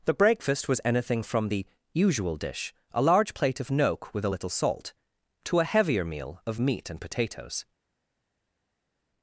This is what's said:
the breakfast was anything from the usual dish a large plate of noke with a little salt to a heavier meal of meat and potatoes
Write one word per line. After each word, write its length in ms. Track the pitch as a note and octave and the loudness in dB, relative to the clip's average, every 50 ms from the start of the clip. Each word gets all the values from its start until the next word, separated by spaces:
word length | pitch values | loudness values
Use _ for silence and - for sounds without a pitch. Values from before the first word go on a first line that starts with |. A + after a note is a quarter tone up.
| - | 0
the 100 | - D3 | -2 2
breakfast 520 | - G3 A3 A#3 - - - C#3 - - | 4 4 4 4 2 0 -2 -2 -2 0
was 140 | - C3 C3 - | 0 0 0 2
anything 380 | B2 A#2+ B2 A#2+ - B2 A2+ | 2 2 2 2 0 -2 -2
from 280 | G#2+ - - A2+ G#2+ | -2 0 0 0 0
the 180 | G#2 G#2 G2 F#2+ _ _ _ _ _ | 0 -2 -2 -4 _ _ _ _ _
usual 460 | _ D#3+ G3 G3+ C#3+ G#2+ F#2+ F2 D#2+ | _ 2 4 4 4 2 0 -2 -2
dish 340 | D2 - C#2+ - - - - _ _ _ _ - | -2 -4 -6 -6 -8 -10 -12 _ _ _ _ -2
a 80 | A#2 | 0
large 320 | C3+ D#3+ F3+ G3+ G#3+ - - | 4 4 4 4 2 0 -4
plate 260 | - D#3 C3+ C3 - | -2 -2 -2 -2 -4
of 80 | B2+ | -4
noke 460 | - C3+ C#3+ C#3+ G#2 E2 - - - - | -2 0 2 2 2 0 -2 -8 -6 -6
with 100 | G#2+ G2 | -2 -2
a 60 | |
little 240 | G2+ G2 - - F2+ | -2 -2 -2 -4 -6
salt 420 | - - - B2+ D#2 - - - _ _ _ _ _ _ _ _ _ _ _ | -4 -2 0 0 -2 -2 -8 -18 _ _ _ _ _ _ _ _ _ _ _
to 140 | - F3 F3 | 0 2 2
a 60 | D#3+ | 2
heavier 400 | - - G#3+ G#3 E3+ B2+ G2 E2+ | 4 2 2 4 4 2 0 0
meal 340 | E2+ D#2 D2 C2+ C2+ D#2+ - _ | -2 -4 -6 -8 -8 -10 -8 _
of 160 | A#2 A2 A2+ | -6 -2 0
meat 300 | B2 C#3 A#2+ - _ - | 0 0 0 -2 _ -10
and 100 | E2 D#2+ | -10 -10
potatoes 640 | - - - - A#2 G#2+ - - A#1 - - - - _ _ _ _ _ _ _ _ _ _ _ _ _ _ _ _ _ _ _ _ _ _ _ _ _ _ _ _ _ _ _ | -10 -8 -2 -2 -2 -2 -4 -12 -12 -10 -10 -10 -12 _ _ _ _ _ _ _ _ _ _ _ _ _ _ _ _ _ _ _ _ _ _ _ _ _ _ _ _ _ _ _